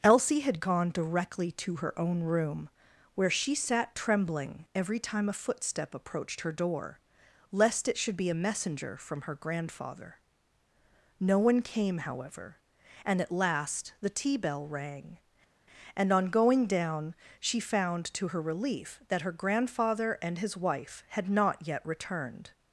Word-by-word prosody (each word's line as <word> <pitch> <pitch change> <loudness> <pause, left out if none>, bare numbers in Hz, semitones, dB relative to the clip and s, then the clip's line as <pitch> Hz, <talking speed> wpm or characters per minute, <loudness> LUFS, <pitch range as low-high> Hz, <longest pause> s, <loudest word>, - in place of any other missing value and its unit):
Elsie 250 +7 +9
had 265 - 0
gone 175 -1 +2
directly 175 +1 -1
to 175 +2 -4
her - - -4
own 170 0 +1
room, 160 - -1 0.4
where 190 -1 +3
she 275 +9 +3
sat 235 -5 +1
trembling 165 -9 0
every 190 +5 -1
time 210 -2 -1
a - - -2
footstep - - -3
approached - - -7
her 165 -2 -3
door, 170 -2 -3 0.5
lest 215 +3 +5
it 240 - +1
should 225 -5 0
be 185 -1 0
a 170 - 0
messenger 185 -4 -2
from 150 -3 -8
her 150 - -6
grandfather. 165 +3 -7 1.0
No 195 +1 +5
one 240 +2 +6
came, 195 -8 -1
however, - - -9 0.5
and 195 -3 +3
at - - -6
last 170 -5 0
the 200 - 0
tea 280 +5 +1
bell 145 - -3
rang, 145 +3 -9 0.8
and 195 0 +3
on 185 -1 +4
going 240 +3 +6
down 165 -4 -1 0.2
she 235 - +1
found 175 -6 0
to 190 -2 -1
her 165 0 -3
relief 180 - -4
that 185 -4 0
her 185 +1 -3
grandfather 225 +3 +1
and 170 +1 -3
his 205 -1 -3
wife 180 0 -3
had 205 -2 -2
not 200 -5 +3
yet 155 -4 -4
returned. 160 - -6
185 Hz, 155 wpm, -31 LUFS, 165-215 Hz, 1.0 s, Elsie